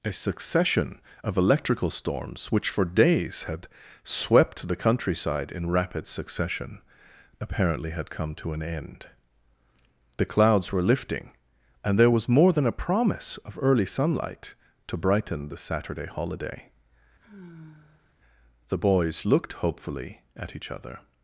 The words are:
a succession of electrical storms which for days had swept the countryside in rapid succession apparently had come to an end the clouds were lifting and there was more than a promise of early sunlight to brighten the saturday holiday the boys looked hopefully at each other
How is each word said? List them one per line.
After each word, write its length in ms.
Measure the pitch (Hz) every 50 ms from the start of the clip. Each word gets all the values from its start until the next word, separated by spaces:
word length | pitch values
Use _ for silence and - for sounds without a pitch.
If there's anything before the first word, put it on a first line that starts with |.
| -
a 100 | 110 98
succession 840 | - - 101 92 - - - - 165 180 - - - 76 - - - _ - - - -
of 120 | 110 92
electrical 540 | 95 92 101 135 151 - - 120 - 92 82
storms 640 | - - _ - 71 65 - - - - - - 113
which 160 | 107 - -
for 160 | - - 95
days 580 | 85 87 107 120 170 170 117 85 - - - -
had 240 | - 80 85 - - _ - - - - -
swept 680 | _ - - - - - 113 123 160 - - - - 87
the 80 | 90
countryside 760 | - - 113 117 - - 101 82 - - 80 73 73 71 69
in 180 | - 85 85 85
rapid 380 | 87 90 90 - - 82 -
succession 760 | - - - 82 - - - 85 80 - - - - 101 - _ _ - _ - - - - - _ _ _
apparently 480 | 110 - - - 95 85 80 60 71 80
had 200 | 80 85 78 -
come 240 | - - 80 78 78
to 180 | - - 82 78
an 100 | 78 80
end 460 | 82 82 78 71 - - - - - _ _ _ _ _ _ _ _ _ _ _ _ _ _ _ _ _ _ _ _ _
the 100 | - 95
clouds 460 | - - 107 107 113 110 101 90 -
were 180 | - 92 87 101
lifting 460 | 131 - - - - - 50 - _ _ _ _ _ _ _ _ _ _ -
and 160 | 104 98 104
there 120 | 117 120
was 180 | 120 113 107
more 240 | - 120 135 170 185
than 160 | 170 156 139
a 140 | 120 - -
promise 580 | - - 180 220 247 202 - - - - - -
of 200 | _ - - -
early 240 | 135 135 135 120 98
sunlight 680 | - - - 135 170 156 - - - 98 _ - - - _ _ _ _ _ _ -
to 100 | - 85
brighten 500 | 80 92 98 107 - - 85 73 71 73
the 100 | - -
saturday 480 | - - 82 76 - - 78 76 78
holiday 680 | 78 - - 80 87 85 87 76 78 - - - _ _ _ _ _ _ _ _ _ _ _ _ 214 208 196 180 170 165 165 160 156 156 151 151 151 151 _ _ _ _ _ _ _ _ _ _ _ _ _ _
the 100 | _ 98
boys 460 | 85 107 101 95 92 85 82 78 - -
looked 300 | 101 127 165 - - -
hopefully 680 | - - 85 80 - - 80 71 67 64 78 - _ _ _ _
at 180 | - - - -
each 160 | - - -
other 300 | 53 50 - 58 62 - _ _ _ _